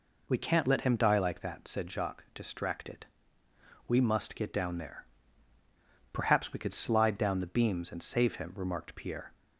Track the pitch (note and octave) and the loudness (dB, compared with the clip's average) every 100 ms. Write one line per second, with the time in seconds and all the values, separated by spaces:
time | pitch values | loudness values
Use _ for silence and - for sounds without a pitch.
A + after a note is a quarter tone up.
0 | _ _ _ B2+ - E3 C3 C3 B2+ A#2+ | _ _ _ -2 2 2 4 2 4 4
1 | A2 G#2 F2+ E2+ F#2 E2 - G#2 F2 - | 4 4 2 -2 -8 -8 -6 -6 -4 -4
2 | E2+ - - - - - F#2+ - - - | -4 -6 -18 -12 -12 -6 -4 -4 -8 -12
3 | - _ _ _ _ _ - - - B2 | -16 _ _ _ _ _ -20 -20 0 2
4 | A#2+ G#2+ - - G#2 G2+ F2+ F2 D#2+ - | 4 2 0 -4 -4 -2 -2 -4 -8 -12
5 | - _ _ _ _ _ _ _ _ _ | -20 _ _ _ _ _ _ _ _ _
6 | _ - - D3 - - G2 - - A2 | _ -6 2 2 0 -4 -2 0 2 4
7 | A2 G#2 G#2 F#2+ F2+ A#2+ A#2 F2+ E2 F2 | 4 2 0 0 0 2 2 2 -4 -6
8 | - A#2+ B2 - E2 G2 F#2 F2 - - | -2 2 0 0 -8 -4 -2 -2 -6 -10
9 | F#2 D2+ - _ _ | -8 -8 -10 _ _